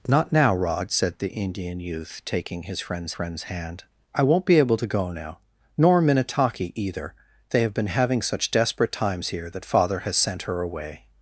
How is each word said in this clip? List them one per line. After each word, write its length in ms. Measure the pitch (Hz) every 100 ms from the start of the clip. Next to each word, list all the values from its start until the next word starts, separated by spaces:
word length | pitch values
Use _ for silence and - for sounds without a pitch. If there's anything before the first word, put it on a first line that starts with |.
| -
"Not 240 | 139 160
now, 240 | 156 131
Rod," 360 | 92 87 82 92
said 280 | - 92 -
the 100 | 98
Indian 500 | 110 98 92 87 90
youth, 420 | 87 82 80 -
taking 380 | - 92 - 87
his 180 | 87 92
friend's 340 | - 87 82
friend's 340 | - 85 82
hand. 400 | - 90 82 87 _ _ _
"I 80 | -
won't 240 | 139 175 -
be 120 | 165
able 180 | 127 113
to 100 | 107
go 240 | 107 90
now. 280 | 85 78 - _ _ _ -
Nor 240 | 165 180
Minnetaki 720 | 156 135 127 - 127 - 87
either. 400 | 113 98 87 80 _ _ _ _
They 120 | 123
have 120 | 113
been 120 | 104 104
having 360 | 104 127 127
such 280 | - - -
desperate 420 | 113 113 - 120
times 380 | - 104 90 87
here 200 | 87 85
that 140 | 92
father 360 | - 110 90 95
has 160 | 107 90
sent 260 | - 95
her 180 | - 87
away. 460 | 87 82 76 73 _ _